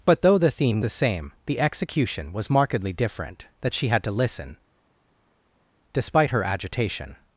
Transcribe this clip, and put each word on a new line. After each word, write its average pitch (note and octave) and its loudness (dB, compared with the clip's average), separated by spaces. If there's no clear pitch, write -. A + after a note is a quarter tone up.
But E3+ 4
though G3 6
the E3 4
theme A2+ 0
the A2 0
same, F2 -2
the B2 -4
execution B2+ -2
was G#2 -6
markedly C3+ 2
different F#2 -6
that C3 -2
she C3 -2
had A2+ 2
to G#2 -2
listen, A2 -2
despite C#3+ 2
her A#2 0
agitation. G2 -4